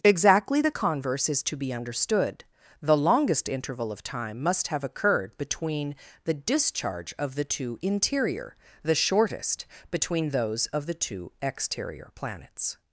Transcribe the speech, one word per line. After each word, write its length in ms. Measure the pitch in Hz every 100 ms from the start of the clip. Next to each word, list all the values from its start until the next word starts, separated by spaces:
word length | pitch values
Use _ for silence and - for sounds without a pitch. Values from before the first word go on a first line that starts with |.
Exactly 580 | 208 185 196 190 - 285
the 100 | 302
converse 600 | - 190 147 131 139 -
is 140 | 143
to 140 | - 143
be 160 | 135
understood. 720 | 120 120 117 - 214 123 - - _ - -
The 160 | 147 151
longest 520 | 151 247 285 147 -
interval 440 | 131 - 123 113
of 100 | 104
time 380 | - 123 110 113
must 280 | 156 180 -
have 160 | 147
occurred 520 | 135 - 208 151 95 -
between 600 | 139 - 160 151 143 143 - -
the 80 | -
discharge 800 | 151 170 294 - - 120 90 87 -
of 160 | 143
the 100 | 135
two 320 | 143 - 123 120
interior; 720 | 190 202 - 277 220 95 57 - - -
the 120 | 151
shortest, 720 | 156 - 190 220 - - - - - -
between 400 | 170 - 165 156
those 360 | 135 113 113 -
of 200 | 151 147
the 80 |
two 380 | 170 - 95 87 _
exterior, 680 | 135 - - - - 76 -
planets. 640 | - 123 95 - - - - _